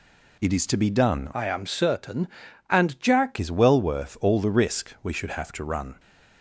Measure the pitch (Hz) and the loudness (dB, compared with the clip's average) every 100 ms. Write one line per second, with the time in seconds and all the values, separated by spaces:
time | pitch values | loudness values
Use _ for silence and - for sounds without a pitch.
0 | _ _ _ _ 95 92 - 98 104 104 | _ _ _ _ -2 -2 -2 0 0 2
1 | 123 73 67 - 104 92 98 - 170 123 | 2 0 -4 -6 -6 -6 -8 -2 -2 -2
2 | - 110 175 - - - _ 185 175 135 | -6 -6 -6 -8 -20 -20 _ 2 2 0
3 | - 254 262 - 82 85 120 139 87 69 | 2 2 2 -4 -4 4 6 6 2 -4
4 | 71 - 101 110 104 107 101 - - - | -8 -2 0 2 2 2 2 -2 -10 -12
5 | 90 82 80 - - - 76 78 67 67 | -8 -8 -8 -10 -10 -10 -6 -6 -8 -16
6 | _ _ _ _ | _ _ _ _